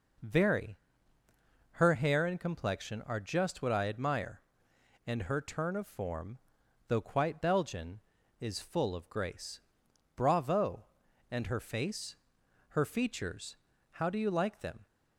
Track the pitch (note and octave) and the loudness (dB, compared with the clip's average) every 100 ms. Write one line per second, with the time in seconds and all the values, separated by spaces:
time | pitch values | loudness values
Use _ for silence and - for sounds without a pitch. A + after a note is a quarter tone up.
0 | _ _ A#2 D3 G3+ A#2+ E2+ F#2 _ _ | _ _ 2 4 6 4 -2 -14 _ _
1 | _ _ _ _ _ _ _ - E3+ D3 | _ _ _ _ _ _ _ 4 4 6
2 | D3 D3 E3+ F3+ F3 E3 G#2+ F#2 - A2 | 4 4 2 -2 -4 -2 -2 -2 -4 -8
3 | A#2+ A2+ G2 E3 F#3 - B2+ G#2+ G2+ A2 | -4 -4 0 0 0 -2 0 2 2 0
4 | C#3+ C3+ - - _ _ _ _ _ _ | 0 0 -2 -10 _ _ _ _ _ _
5 | - A#2 F2+ C#3+ - - E3 G3 G3+ - | -4 -4 0 -2 -2 -4 -2 -2 -6 -6
6 | F#2 D#2+ F2+ B2 _ _ _ _ _ A2+ | -4 -4 -6 -12 _ _ _ _ _ 0
7 | - C#3+ D#3+ D#3 E3 F#3+ D3+ F2+ E2 G2+ | 2 0 0 0 2 2 2 -6 -8 -12
8 | _ _ _ _ A#2 F#2+ - F3 A#2+ F2 | _ _ _ _ -6 -6 -4 0 0 -2
9 | - G#2+ F2+ - - - _ _ _ _ | -6 -4 -4 -6 -12 -14 _ _ _ _
10 | _ - C3 E3+ C3 F#3+ D3+ - - _ | _ 0 4 4 4 2 2 -2 -14 _
11 | _ _ _ B2 G2+ A#2+ - A2 D#3+ G#3+ | _ _ _ -4 -2 -4 -2 -2 -2 -4
12 | - - _ _ _ _ _ D3+ C#3 A3+ | -10 -14 _ _ _ _ _ 0 0 0
13 | B3 - F2+ - - - _ _ _ - | -2 -2 -6 -6 -14 -16 _ _ _ -4
14 | E3 G#3+ G#3+ E3+ G3+ - F2 - - _ | -2 0 0 2 0 -2 -10 -10 -20 _
15 | _ | _